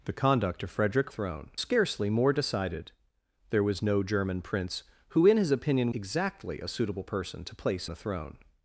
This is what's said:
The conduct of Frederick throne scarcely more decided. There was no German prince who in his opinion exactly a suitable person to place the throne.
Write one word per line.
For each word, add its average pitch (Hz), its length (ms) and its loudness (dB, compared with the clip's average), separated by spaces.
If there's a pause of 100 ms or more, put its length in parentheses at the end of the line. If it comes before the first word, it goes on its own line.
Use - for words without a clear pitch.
The - 80 -4
conduct 117 500 2
of 95 80 -8
Frederick 107 420 0
throne 90 460 -6
scarcely 175 560 0
more 123 220 2
decided. 92 580 -4 (600)
There 104 120 4
was 101 180 0
no 101 220 2
German 95 400 0
prince - 400 -4 (280)
who 165 140 4
in 214 120 8
his 170 160 2
opinion 127 420 2
exactly 107 680 -6
a - 80 -8
suitable 98 360 -2
person 90 420 -6
to - 100 -14
place 98 320 -4
the 80 80 -8
throne. 85 420 -6 (280)